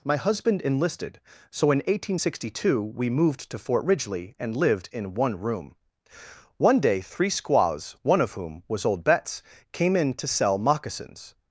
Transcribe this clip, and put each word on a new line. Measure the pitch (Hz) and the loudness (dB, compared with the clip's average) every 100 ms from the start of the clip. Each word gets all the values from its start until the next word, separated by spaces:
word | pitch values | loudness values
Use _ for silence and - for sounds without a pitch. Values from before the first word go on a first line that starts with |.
My | 143 | -2
husband | 147 196 214 - 190 | 0 0 0 0 0
enlisted, | 139 135 165 - 73 - _ - _ | 0 0 0 -4 -10 -10 _ -20 _
so | - 147 | 0 2
in | 139 - | 2 0
eighteen | 208 - 180 | -2 -2 -2
sixty | 170 - 113 - | -2 -4 -10 -2
two | 202 123 | 0 2
we | 107 123 123 | -2 -4 -2
moved | 131 165 135 - | 2 2 0 -10
to | 113 | -10
Fort | - 120 | -2 0
Ridgely | 156 190 101 92 90 - | 2 0 0 -8 -8 -8
and | 117 | -6
lived | 113 160 101 - | 0 2 2 -2
in | 123 98 | -8 -6
one | 95 131 92 | -2 -2 -2
room. | 107 107 69 _ _ _ _ - - - _ _ | -4 -6 -8 _ _ _ _ -20 -20 -20 _ _
One | 175 262 | 4 6
day | 135 95 | 4 2
three | - - 196 | -2 -2 -2
squaws, | - - 131 87 76 - - | -2 0 2 2 0 -10 -4
one | 123 185 | 2 2
of | 117 | 2
whom | 107 85 78 - | -2 -10 -12 -6
was | 107 | -2
old | 117 95 | 0 0
Betts, | 85 170 - - _ - _ | 2 2 0 -16 _ -20 _
came | - 175 190 | -2 0 2
in | 143 | 0
to | 127 139 | -2 -6
sell | - 107 98 | 0 2 4
moccasins. | 120 151 - - - - - _ _ | 2 0 -2 -12 -14 -18 -20 _ _